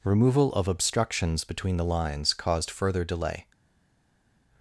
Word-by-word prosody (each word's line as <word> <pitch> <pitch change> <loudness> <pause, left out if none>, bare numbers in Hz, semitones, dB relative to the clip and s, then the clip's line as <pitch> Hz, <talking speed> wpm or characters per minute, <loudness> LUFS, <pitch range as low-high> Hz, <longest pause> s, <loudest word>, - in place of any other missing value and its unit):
Removal 125 +8 +4
of 100 -1 -1
obstructions 90 -3 0
between 95 +1 -4
the 85 - -1
lines 80 -3 +1
caused 85 -2 -2
further 95 -2 -1
delay. 85 -3 -5
90 Hz, 115 wpm, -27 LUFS, 85-100 Hz, -, Removal